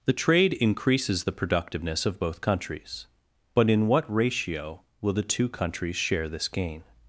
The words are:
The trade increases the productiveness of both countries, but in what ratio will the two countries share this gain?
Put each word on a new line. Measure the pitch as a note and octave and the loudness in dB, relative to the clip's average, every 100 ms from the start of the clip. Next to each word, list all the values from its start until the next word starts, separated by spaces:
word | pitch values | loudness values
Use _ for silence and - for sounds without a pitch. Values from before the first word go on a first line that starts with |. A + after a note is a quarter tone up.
The | - | 0
trade | B2+ - E3+ F#3+ | 2 4 4 4
increases | - A2+ G#2 - C3 - F#2 | 4 2 2 2 2 2 0
the | - | -2
productiveness | - F#2 F2 - - E2 D#2+ | -4 0 0 0 -6 -4 -2
of | A2 F#2 | -2 -2
both | E2+ D#2+ | -4 -2
countries, | - F#2+ - D#2 - - - _ _ _ _ | -2 -2 -2 -10 -12 -16 -16 _ _ _ _
but | - A2 | 2 4
in | G#2+ G#2+ | 4 4
what | C#3 - | 2 2
ratio | G#2+ B2 - - D#2 D#2 E2 _ _ | 0 0 -2 -6 -6 -8 -12 _ _
will | G#2 | -2
the | G2 | 0
two | G#2 - A#2+ | -2 0 0
countries | - F2 - F2 F2 | 0 -4 -2 -6 -4
share | - F2 D#2+ | -2 -2 -2
this | D#2 - | -6 -6
gain? | F#2+ F2 D#2 - _ | -4 -6 -8 -16 _